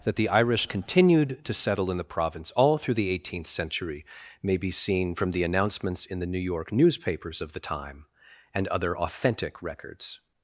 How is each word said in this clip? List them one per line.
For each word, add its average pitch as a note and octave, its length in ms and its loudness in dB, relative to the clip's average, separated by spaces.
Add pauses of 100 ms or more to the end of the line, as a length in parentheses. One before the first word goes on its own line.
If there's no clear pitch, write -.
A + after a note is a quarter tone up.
That G#2+ 120 0
the G#2+ 140 2
Irish A2+ 360 4
continued D3+ 800 4
to G#2+ 80 -4
settle G2 380 0
in F2+ 60 -2
the F2 60 -2
Province E2 480 -4
all D3 280 4
through B2 160 -2
the G#2 140 0
eighteenth F2+ 360 -4
century D#2+ 580 -6 (380)
may F#2+ 160 2
be F#2 140 -2
seen F#2 420 0
from F#2 160 0
the F2+ 140 0
announcements F#2 640 0
in F#2 100 -8
the F2+ 80 -4
New F2+ 140 -4
York F2+ 320 -4
newspapers G#2 680 0
of D#2 140 -8
the - 60 -10
time C#2+ 480 -10 (480)
and G2 140 0
other F2+ 300 -2
authentic F2 640 -2
records. - 580 -12 (240)